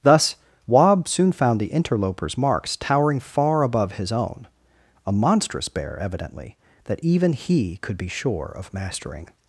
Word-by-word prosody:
Thus 155 +2 +7 0.3
Wahb 175 - +6
soon 180 +1 +3
found 120 -9 +1
the 105 - -4
interloper's 115 - -2
marks 135 +1 0
towering 145 0 +2
far 150 +4 +1
above 110 -7 0
his 100 -1 -6
own 120 +1 -4 0.6
a - - -1
monstrous 190 - +1
Bear - - -7
evidently, - - -9 0.3
that - - -5
even 175 0 +3
he 125 - -1
could 105 -6 -7
be 90 - -7
sure - - -4
of 95 -2 -13
mastering. 95 -2 -9
130 Hz, 150 wpm, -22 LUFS, 105-155 Hz, 0.6 s, Thus